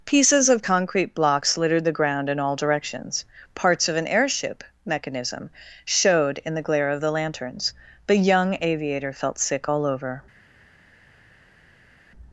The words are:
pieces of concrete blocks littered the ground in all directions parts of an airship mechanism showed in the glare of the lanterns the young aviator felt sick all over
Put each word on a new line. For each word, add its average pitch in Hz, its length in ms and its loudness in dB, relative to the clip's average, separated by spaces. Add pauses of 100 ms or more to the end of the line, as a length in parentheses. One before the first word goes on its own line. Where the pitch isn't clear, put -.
pieces 277 460 4
of 240 140 4
concrete 185 520 0
blocks 147 440 2
littered 165 260 2
the 160 100 2
ground 143 360 0
in 143 100 -2
all 139 160 0
directions - 720 -4 (320)
parts 175 320 2
of 160 80 -2
an 165 100 -2
airship - 560 -2 (220)
mechanism 139 680 -6 (340)
showed 151 600 2
in 160 100 -4
the 160 80 -4
glare 147 280 0
of 143 100 -2
the 156 100 0
lanterns 156 640 -6 (340)
the 208 100 4
young 190 440 2
aviator 147 500 -2
felt - 280 -6
sick - 320 -2
all 147 160 0
over 135 360 -4 (2000)